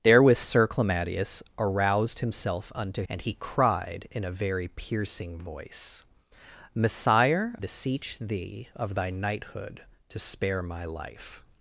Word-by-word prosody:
Therewith 120 +2 +9
Sir 115 -3 +5
Clamadius 95 -4 0
aroused 100 +1 +1
himself 110 -7 -2
unto 100 -3 -5
and - - -7
he - - -4
cried - - -1
in 100 - -6
a 90 - -6
very 95 -2 -3
piercing 85 0 -5
voice: 80 -4 -9 0.7
"Messire, 125 - +4
beseech 135 -10 0
thee 105 +2 -8
of 110 -5 -5
thy 95 -2 -2
knighthood 105 +3 -7 0.3
to - - -9
spare 95 -1 -1
my 85 -1 -9
life!" 80 -4 -12
100 Hz, 125 wpm, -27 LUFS, 90-115 Hz, 0.7 s, Therewith